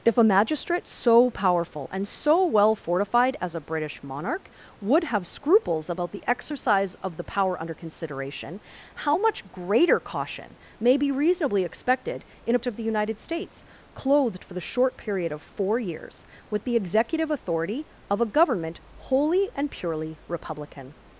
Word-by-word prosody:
If 230 0 +3
a 235 - +7
magistrate 225 - +3
so 235 +1 +7
powerful 175 - -1
and 195 +1 -2
so 310 - +5
well 215 - +5
fortified 215 - +1
as 180 -2 -4
a 165 - -5
British 155 0 -5
monarch, 140 - -6 0.3
would 260 - +3
have 210 - -2
scruples 230 - +2
about 175 0 -4
the 200 - -10
exercise 225 -7 +1
of 185 -4 -6
the - - -6
power 190 -2 0
under 165 0 -6
consideration, 160 +2 -5 0.3
how 295 +3 +1
much 445 +1 +1
greater 200 - +3
caution - - -7 0.2
may 245 +4 +5
be 285 0 +1
reasonably 285 - +2
expected 255 - -1 0.2
in 235 - +3
a 245 0 -1
Of 245 -4 -3
the 225 0 -4
United 215 0 -1
States, 335 +3 -2 0.3
clothed 265 -8 +1
for 180 - -14
the 180 - -4
short 255 +7 0
period 190 -6 -3
of 150 0 -8
four 210 +4 -1
years 180 -9 -4 0.2
with 210 -1 -3
the 245 -2 -1
executive 230 - +1
authority 210 - -3 0.2
of 200 +1 +1
a 235 -3 0
government 200 - +1
wholly 310 +9 +1
and 285 +1 -2
purely 160 - -5
republican? 150 -4 -9
210 Hz, 160 wpm, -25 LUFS, 175-270 Hz, 0.3 s, a